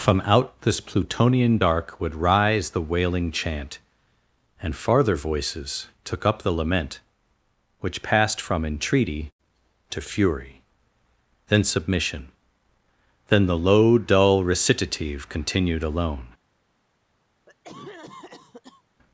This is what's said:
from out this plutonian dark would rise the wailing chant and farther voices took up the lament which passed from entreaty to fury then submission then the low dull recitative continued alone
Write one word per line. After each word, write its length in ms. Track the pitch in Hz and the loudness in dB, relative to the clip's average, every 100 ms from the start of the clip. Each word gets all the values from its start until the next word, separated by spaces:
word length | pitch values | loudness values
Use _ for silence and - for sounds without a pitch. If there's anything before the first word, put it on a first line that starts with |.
from 220 | - 95 | 2 2
out 340 | 101 110 - _ | 4 2 2 _
this 180 | 117 - | -2 -2
plutonian 800 | - 101 - - 120 127 120 113 | -4 -4 -4 2 2 4 2 4
dark 440 | 90 82 - - | 2 2 -4 -8
would 140 | 82 | -8
rise 560 | 78 87 101 104 110 85 | -2 2 4 4 0 -2
the 160 | 92 80 | -6 -2
wailing 460 | 85 90 90 85 | -2 0 -2 -4
chant 480 | - 85 76 71 - _ _ _ _ _ _ _ _ | -4 -6 -8 -10 -16 _ _ _ _ _ _ _ _
and 140 | 87 - | -8 -4
farther 400 | - 123 113 82 | 2 2 2 0
voices 720 | 80 76 - 82 69 - - _ | -2 -4 -4 -8 -10 -12 -12 _
took 200 | - 92 | -10 -2
up 200 | 104 - | -2 0
the 100 | 101 | -2
lament 480 | 82 80 90 73 - _ _ _ _ _ _ _ _ | -2 0 -2 -2 -12 _ _ _ _ _ _ _ _
which 220 | 95 - | -8 -8
passed 360 | - 107 107 - | 0 2 2 -2
from 280 | - 90 78 | -4 -4 -2
entreaty 640 | 76 - 139 110 76 73 _ _ _ _ _ _ | -6 -2 0 0 -4 -10 _ _ _ _ _ _
to 140 | - | -12
fury 580 | - - 98 69 - - _ _ _ _ _ _ _ _ _ | -8 0 0 0 -10 -20 _ _ _ _ _ _ _ _ _
then 160 | 107 | 2
submission 640 | 92 - 82 90 - 76 69 _ _ _ _ _ _ _ _ _ _ | 2 -2 0 -2 -2 -8 -14 _ _ _ _ _ _ _ _ _ _
then 180 | 104 92 | 2 4
the 100 | 85 | 2
low 420 | 90 104 113 117 | 4 6 6 4
dull 460 | 92 98 98 98 | 4 6 6 4
recitative 880 | 90 87 - - 90 - 78 71 - | 2 0 0 0 -2 -6 -8 -8 -8
continued 520 | 82 73 98 90 80 | -8 -4 -2 0 -2
alone 460 | 78 78 85 71 62 _ _ _ _ _ _ _ _ _ _ _ _ _ - - 381 359 311 - - - _ 240 262 _ _ _ _ | -4 -2 -4 -6 -12 _ _ _ _ _ _ _ _ _ _ _ _ _ -20 -16 -16 -16 -18 -18 -20 -20 _ -20 -20 _ _ _ _